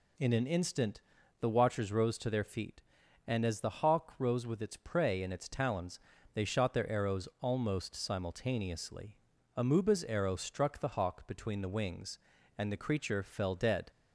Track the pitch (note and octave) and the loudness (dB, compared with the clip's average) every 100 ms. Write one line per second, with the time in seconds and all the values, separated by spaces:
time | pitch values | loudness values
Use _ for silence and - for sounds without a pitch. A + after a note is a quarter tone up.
0 | _ _ B2+ A#2 B2+ E3+ F3 - A2 - | _ _ 2 4 4 0 0 0 0 -2
1 | _ _ _ _ A#2 A2 B2 - G2+ G#2+ | _ _ _ _ 2 6 6 4 0 2
2 | A2+ - A#2 G#2 G#2 - G#2+ - _ _ | 2 0 -2 0 -2 -6 -8 -10 _ _
3 | _ _ - A#2 A2+ G#2 A2+ - D#3 D#3+ | _ _ -2 2 2 0 -4 2 4 4
4 | - - B2+ B2 A#2+ A2 A2 - - F3 | 0 -2 0 0 -2 -6 -6 -10 -2 2
5 | C#3+ F#2 F#2 F#2 - - C3 F#2+ F2+ - | 2 2 -2 -6 -8 -2 -2 -2 -6 -12
6 | - - - - G#2 - B2+ B2 G#2+ G#2+ | -20 -20 -8 -4 0 2 2 2 0 0
7 | G2+ F#2+ F#2 _ B2+ B2+ A2+ F#2+ - - | 0 0 -4 _ -2 0 2 0 -2 -10
8 | - F#2+ F2 - B2+ B2 F#2+ E2 - E2+ | -4 -4 -4 -4 -2 -2 -2 -6 -8 -12
9 | G2+ - _ _ _ - B2 E3 G3 G3+ | -14 -18 _ _ _ -2 4 4 4 0
10 | - G#2+ G2 F#2 - - C#3+ - C3 - | 0 0 2 0 -6 -2 -2 0 -4 0
11 | F#2 - - G#2 A2+ G2+ F#2+ G#2 G2 F2 | -2 -2 -12 -8 -6 -4 -2 -2 -2 -6
12 | G2 - _ _ _ - G#2 G2+ - D3+ | -12 -14 _ _ _ -4 -2 -2 -2 -2
13 | - G2+ F#2+ - F#2+ F#2 A#2 F#2+ - _ | 0 -4 -4 -2 -2 2 2 0 -4 _
14 | _ | _